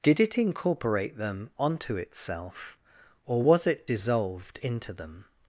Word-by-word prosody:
Did 150 Hz, +1 st, +7 dB
it 220 Hz, 0 st, +4 dB
incorporate 165 Hz, -, 0 dB
them 105 Hz, +1 st, -6 dB
onto 145 Hz, -5 st, -1 dB
itself, 90 Hz, -1 st, -6 dB, 0.5 s
or 120 Hz, -1 st, +1 dB
was 170 Hz, +6 st, +6 dB
it 165 Hz, -5 st, 0 dB
dissolved 100 Hz, -5 st, -1 dB
into 115 Hz, -4 st, -5 dB
them? 80 Hz, +3 st, -14 dB
115 Hz, 130 wpm, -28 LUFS, 95-155 Hz, 0.5 s, Did